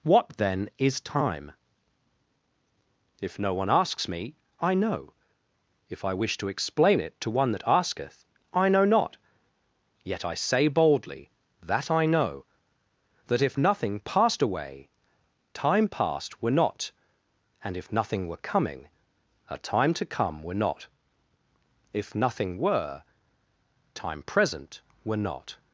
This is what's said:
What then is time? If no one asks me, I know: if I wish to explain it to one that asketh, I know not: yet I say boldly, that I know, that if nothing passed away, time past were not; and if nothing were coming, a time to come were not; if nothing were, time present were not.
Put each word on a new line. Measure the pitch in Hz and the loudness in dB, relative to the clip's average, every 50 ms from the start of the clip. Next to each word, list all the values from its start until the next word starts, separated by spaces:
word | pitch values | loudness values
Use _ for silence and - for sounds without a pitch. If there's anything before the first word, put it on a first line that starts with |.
| - | 4
What | 156 185 240 - - - | 6 6 6 4 2 -2
then | - 110 95 92 95 104 104 _ - | 0 0 2 2 0 -2 -4 _ 0
is | 131 135 131 - | 0 2 2 0
time? | _ - - - 151 120 82 73 71 76 - _ _ _ _ _ _ _ _ _ _ _ _ _ _ _ _ _ _ _ _ _ _ _ _ _ _ _ _ _ _ _ _ _ | _ -4 -2 0 0 0 -2 -4 -10 -16 -20 _ _ _ _ _ _ _ _ _ _ _ _ _ _ _ _ _ _ _ _ _ _ _ _ _ _ _ _ _ _ _ _ _
If | 101 90 - | -8 -8 -6
no | - 101 98 92 | -2 -2 -2 0
one | 92 95 98 | 0 0 2
asks | 123 170 185 - - - - | 2 2 2 0 -4 -8 -6
me, | - 90 85 98 131 - _ _ _ _ _ | -6 -6 -6 -8 -10 -12 _ _ _ _ _
I | 165 180 185 | -2 0 2
know: | 185 208 226 175 76 67 - _ _ _ _ _ _ _ _ _ _ _ _ _ _ _ _ | 2 0 0 -2 -4 -8 -14 _ _ _ _ _ _ _ _ _ _ _ _ _ _ _ _
if | 98 - - | -12 -6 -4
I | 95 95 | -4 -2
wish | 92 110 104 - | -2 -2 -4 -4
to | - 104 98 | -4 -6 -6
explain | 95 - - - _ - 156 196 202 123 | -6 -6 -8 -4 _ 2 4 4 4 2
it | 80 82 _ _ | -2 -6 _ _
to | - 117 | -6 -2
one | 110 123 135 123 104 | 0 0 0 0 0
that | - - | -2 0
asketh, | 110 139 180 175 - - - 71 71 - _ _ _ _ _ _ _ - | 2 2 2 2 -2 -8 -8 -10 -14 -16 _ _ _ _ _ _ _ 0
I | 180 190 190 | 2 4 4
know | 190 190 196 | 6 4 6
not: | 202 190 214 - - - _ _ _ _ _ _ _ _ _ _ _ _ _ _ _ _ _ _ | 6 4 2 2 0 -8 _ _ _ _ _ _ _ _ _ _ _ _ _ _ _ _ _ _
yet | 95 95 87 - | -6 -6 -4 -4
I | 85 82 | -6 -4
say | - - - 127 127 147 | -4 -2 0 2 2 2
boldly, | 156 139 165 160 160 147 127 - - 71 69 71 _ _ _ _ _ _ _ - | 4 4 4 6 6 4 4 0 -6 -14 -14 -14 _ _ _ _ _ _ _ -6
that | 85 98 120 139 - | -4 -2 -2 0 0
I | 160 160 160 | 0 2 2
know, | 160 165 160 135 90 69 69 - _ _ _ _ _ _ _ _ _ _ _ _ _ _ _ _ | 2 2 2 2 0 -4 -8 -14 _ _ _ _ _ _ _ _ _ _ _ _ _ _ _ _
that | - 120 113 | -2 0 0
if | 139 131 - | 0 0 0
nothing | 139 139 185 202 - - 101 101 101 | 2 2 2 2 0 -2 -4 -4 -6
passed | _ - - 190 220 240 - - 143 | _ -2 2 4 4 4 2 0 0
away, | 110 92 82 73 67 67 69 69 _ _ _ _ _ _ _ _ _ _ _ _ _ _ | 0 0 -4 -6 -10 -12 -16 -18 _ _ _ _ _ _ _ _ _ _ _ _ _ _
time | - - 147 175 214 220 | -2 0 2 4 4 2
past | 196 - - 107 85 71 69 - - - _ - | 0 0 -2 0 0 0 -4 -8 -12 -10 _ -2
were | 117 | 2
not; | 131 160 160 107 - - - - _ _ _ _ _ _ _ _ _ _ _ _ _ _ - | 4 4 2 2 0 -6 -12 -12 _ _ _ _ _ _ _ _ _ _ _ _ _ _ -8
and | 101 90 | -6 -6
if | 90 - - 107 | -6 -8 -2 -2
nothing | 110 104 - 110 98 92 | -2 -2 0 -4 -4 -4
were | 85 82 | -6 -8
coming, | - - - - 196 139 85 69 64 69 - _ _ _ _ _ _ _ _ _ _ _ - | -10 -10 0 0 0 0 0 -4 -8 -16 -20 _ _ _ _ _ _ _ _ _ _ _ -12
a | - | -12
time | - - - - 110 131 156 165 | -10 -8 -2 0 2 2 2 2
to | - - | 0 -4
come | - - - 113 85 78 78 78 | -6 -2 -2 -2 -2 -2 -6 -8
were | 85 92 | -4 -2
not; | 101 107 90 71 - - - _ _ _ _ _ _ _ _ _ _ _ _ _ _ _ _ _ _ _ _ - | 0 0 0 -2 -4 -12 -20 _ _ _ _ _ _ _ _ _ _ _ _ _ _ _ _ _ _ _ _ -6
if | 104 101 - - | -6 -6 -4 0
nothing | 107 123 123 - - 104 92 90 95 | 0 0 0 0 -2 -4 -4 -2 -2
were, | 139 196 196 113 80 73 69 73 - _ _ _ _ _ _ _ _ _ _ _ _ _ _ _ _ _ _ | -2 0 0 0 -2 -4 -10 -12 -16 _ _ _ _ _ _ _ _ _ _ _ _ _ _ _ _ _ _
time | - - 85 78 76 - | -8 -8 -8 -8 -8 -10
present | - - 196 208 139 90 71 69 - - - _ _ _ _ _ | -2 0 2 2 2 -2 -10 -14 -16 -20 -20 _ _ _ _ _
were | 107 107 | -2 -2
not. | 107 104 95 69 65 _ - - _ _ _ | 0 0 -2 -4 -6 _ -18 -20 _ _ _